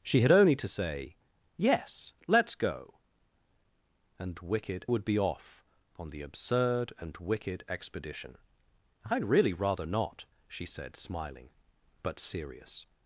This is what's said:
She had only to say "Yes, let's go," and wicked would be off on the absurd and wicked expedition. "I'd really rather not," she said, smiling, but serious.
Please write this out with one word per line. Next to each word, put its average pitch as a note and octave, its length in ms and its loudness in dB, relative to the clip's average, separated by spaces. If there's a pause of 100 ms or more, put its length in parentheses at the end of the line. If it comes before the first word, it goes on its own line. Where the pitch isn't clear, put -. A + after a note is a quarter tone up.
She - 180 6
had B2+ 100 8
only F#3 240 10
to A2+ 120 -6
say D2 480 -4 (420)
"Yes, - 560 0 (140)
let's A3+ 280 4
go," C#2+ 400 -4 (1200)
and F2+ 220 -8
wicked F#2 460 -4
would A2+ 180 0
be G#2 160 2
off - 440 -2 (340)
on E2 120 -8
the D2+ 120 -10
absurd B2 800 0
and D#2+ 180 -8
wicked F#2 500 -4
expedition. D2+ 720 -8 (720)
"I'd A3+ 160 0
really A#2+ 280 6
rather F#2 320 0
not," G2 400 -2 (220)
she - 180 -10
said, - 300 -10
smiling, C#2 540 -8 (520)
but - 180 -4
serious. C#2 680 -8 (200)